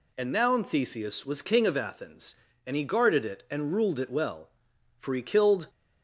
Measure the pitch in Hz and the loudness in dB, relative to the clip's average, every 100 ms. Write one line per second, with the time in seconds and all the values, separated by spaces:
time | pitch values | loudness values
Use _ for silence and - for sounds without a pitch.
0 | _ - 127 185 240 247 196 156 123 117 | _ -8 -4 0 2 2 2 0 0 -4
1 | 104 - 135 143 - 233 214 139 104 - | -6 -6 -4 -4 2 2 4 0 -4 -10
2 | 87 76 - - _ _ - 143 139 220 | -18 -12 -12 -12 _ _ -6 -4 0 2
3 | 240 156 107 98 - 147 147 196 214 131 | 4 4 0 -8 -8 -6 -2 0 0 0
4 | 131 139 143 80 78 _ _ _ _ _ | -2 -2 -4 -6 -16 _ _ _ _ _
5 | - 131 123 208 208 196 156 _ _ _ | -4 -4 2 4 6 4 0 _ _ _